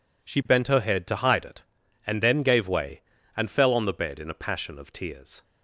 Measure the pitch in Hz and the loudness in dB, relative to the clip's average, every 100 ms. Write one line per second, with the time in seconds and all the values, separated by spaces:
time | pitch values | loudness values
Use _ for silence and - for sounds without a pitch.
0 | _ _ - 139 - 127 127 135 107 98 | _ _ -4 -4 4 2 4 2 2 -2
1 | 90 101 131 107 - - _ _ _ _ | -2 0 2 2 -2 -20 _ _ _ _
2 | - 107 117 147 131 123 92 87 69 67 | -6 0 2 2 4 2 2 -2 -2 -12
3 | _ _ _ - 110 - 135 120 104 87 | _ _ _ -6 -4 2 2 4 0 -2
4 | 82 69 78 - - 92 - 71 71 - | -6 -6 -10 -8 -6 -6 -8 -14 -16 -10
5 | 87 67 67 - _ _ | -10 -10 -16 -18 _ _